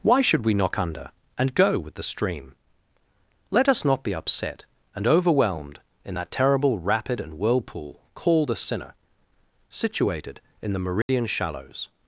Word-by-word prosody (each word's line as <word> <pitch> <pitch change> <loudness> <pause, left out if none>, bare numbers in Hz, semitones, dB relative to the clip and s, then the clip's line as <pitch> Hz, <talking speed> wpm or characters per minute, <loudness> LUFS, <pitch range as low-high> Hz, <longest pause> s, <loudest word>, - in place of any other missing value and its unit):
Why 245 +5 +6
should 130 - +3
we 110 -2 +3
knock 95 -3 0
under 85 -3 -5 0.3
and 130 +1 +1
go 190 +6 +5
with 80 -4 -8
the - - -9
stream? 70 -6 -3 1.0
Let 250 +7 +4
us 260 - +3
not 135 -1 +2
be 100 -6 -2
upset 80 - -2 0.3
and 105 +1 -4
overwhelmed 120 - +3 0.2
in - - -8
that 90 0 -6
terrible 135 -2 +3
rapid 110 +7 -1
and 80 0 -9
whirlpool 105 - -2
called 160 -5 +2
a 115 - 0
sinner, - - -4 0.8
situated - - -2 0.2
in 105 - -3
the 95 - -2
meridian 110 +7 0
shallows. 65 -10 -4
110 Hz, 155 wpm, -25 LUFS, 90-135 Hz, 1.0 s, Why